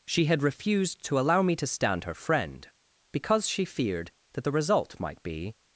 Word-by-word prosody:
She 170 - +3
had 160 -2 +3
refused 190 +6 0
to 140 - +1
allow 165 +8 +5
me 180 -3 +3
to 150 -3 -3
stand 95 -8 0
her - - -6
friend 65 -3 -2 0.4
because 220 -1 +2
she 190 - 0
feared 95 - -3 0.2
that - - -6
the 145 - 0
result 155 +1 +1
might - - -7
be. 85 +6 -8
145 Hz, 190 wpm, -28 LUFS, -, 0.4 s, allow